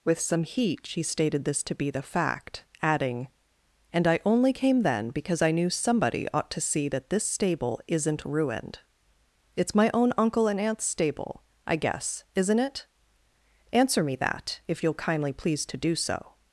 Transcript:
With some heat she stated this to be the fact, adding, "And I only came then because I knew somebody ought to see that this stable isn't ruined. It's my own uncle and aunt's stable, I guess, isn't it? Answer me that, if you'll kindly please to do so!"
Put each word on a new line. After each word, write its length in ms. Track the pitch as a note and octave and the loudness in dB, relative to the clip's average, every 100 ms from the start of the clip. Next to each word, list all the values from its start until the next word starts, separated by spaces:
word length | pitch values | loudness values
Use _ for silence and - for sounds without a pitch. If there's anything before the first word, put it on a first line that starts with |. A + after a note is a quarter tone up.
With 160 | - E3 | 0 0
some 240 | - E3 | 0 0
heat 420 | D#3+ - A3+ C3+ | 0 0 0 -2
she 180 | - - | -6 -6
stated 420 | D#3 - D#3 D3 | -4 0 0 0
this 160 | C#3 C#3+ | 0 -2
to 120 | - | -4
be 160 | E3 C#3+ | -4 -4
the 100 | C3+ | -4
fact, 640 | - F3 C#3+ A#2+ - - _ - | -4 -2 -2 -2 -8 -16 _ -4
adding, 460 | D#3 D3+ C3+ A#2+ C3+ _ _ _ _ _ _ | 0 2 0 -4 -8 _ _ _ _ _ _
"And 140 | E3+ E3+ | 2 2
I 140 | E3 | 2
only 280 | G3+ A#3 C4 | 4 4 4
came 300 | C4 C4 C4 | 4 4 4
then 280 | F#3 G#2+ A2+ | 4 0 -2
because 320 | C#3 - E3+ | -6 -2 2
I 80 | D#3+ | 2
knew 180 | E3 F3 | 4 0
somebody 600 | - - A#3 B2 - - | 0 2 2 2 0 -2
ought 180 | D3 - | -4 -4
to 100 | - | -6
see 260 | - D#3+ C#3+ | -2 -2 -2
that 200 | C3+ - | -4 -2
this 180 | G3 - | -2 -2
stable 540 | - G3 D#3+ A#2+ A#2 - | -2 0 0 -2 -4 -4
isn't 360 | E3 D3+ D3+ | -2 0 -2
ruined. 540 | C#3 D3 D3 A2+ - - _ _ _ _ _ _ _ - | -2 -2 0 -4 -8 -16 _ _ _ _ _ _ _ -4
It's 180 | F3+ | 2
my 160 | G#3 A3 | 4 4
own 200 | A#3+ B3 - | 4 2 2
uncle 300 | A3+ A#3 A3 | 2 2 0
and 140 | G3 | 0
aunt's 240 | G#3+ A3 | -2 -4
stable, 580 | - - D#3 - - - _ _ - | -6 -2 -2 -2 -10 -12 _ _ -4
I 80 | |
guess, 480 | D#3+ B2+ - - - _ | 0 0 -2 -6 -10 _
isn't 260 | - F#3+ G#3+ | -2 2 2
it? 260 | C4+ - - _ _ _ _ _ _ _ _ | 0 -6 -16 _ _ _ _ _ _ _ _
Answer 300 | A#3 C4 - | 2 4 2
me 120 | D3+ C3 | 0 0
that, 440 | - - - - - | -2 -2 -8 -10 -6
if 140 | - | 0
you'll 120 | E3 | 0
kindly 380 | D3 - D#3+ C#3+ | 0 -2 0 -2
please 320 | C3+ F3+ D3+ | -2 -2 -2
to 120 | - C3+ | -4 -4
do 200 | D#3 D#3+ | -2 -2
so!" 380 | - E2+ - _ _ | -2 -4 -8 _ _